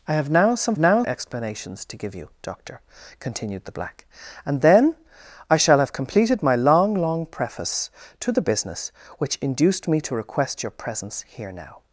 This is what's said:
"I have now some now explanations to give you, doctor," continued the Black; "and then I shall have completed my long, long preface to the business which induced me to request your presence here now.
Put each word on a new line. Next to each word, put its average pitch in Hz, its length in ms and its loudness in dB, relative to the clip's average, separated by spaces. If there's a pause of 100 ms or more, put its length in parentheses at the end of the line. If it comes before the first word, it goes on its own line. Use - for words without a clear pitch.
"I 151 60 -2
have 147 160 -2
now 185 260 4
some 226 220 -2
now 190 280 4
explanations 110 800 -8
to - 120 -16
give 98 180 -8
you, 80 140 -12 (120)
doctor," - 400 -14 (380)
continued 107 460 -8
the - 60 -12
Black; - 360 -12 (360)
"and 143 180 -2
then 226 340 6 (560)
I 160 60 6
shall 151 200 6
have 139 160 0
completed 214 480 0
my 135 140 4
long, 160 400 4
long 165 320 -2
preface - 640 -8 (280)
to - 120 -2
the 226 100 2
business - 500 -4 (280)
which 143 200 -4
induced 143 480 0
me 156 140 2
to 131 140 -6
request - 480 -4
your 110 80 -6
presence - 560 -10
here 98 240 -12
now. 87 260 -16 (140)